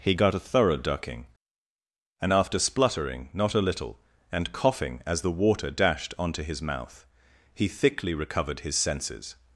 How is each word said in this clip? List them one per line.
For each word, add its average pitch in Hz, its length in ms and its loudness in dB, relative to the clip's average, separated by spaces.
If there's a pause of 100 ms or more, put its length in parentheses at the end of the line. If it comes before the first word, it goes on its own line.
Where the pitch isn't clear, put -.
He 95 140 2
got 98 200 4
a 98 60 -2
thorough 98 380 4
ducking, 67 500 -6 (920)
and 92 120 2
after 95 240 4
spluttering 69 760 0
not 104 200 0
a 107 80 4
little, 80 380 -2 (320)
and 87 220 -4
coughing 73 520 0
as 85 180 -2
the 90 80 0
water 92 400 2
dashed 82 500 2
onto 85 240 -4
his 76 180 -8
mouth, 69 460 -8 (480)
he 104 120 0
thickly 98 460 0
recovered 76 460 -4
his 73 180 -6
senses. 67 600 -6 (180)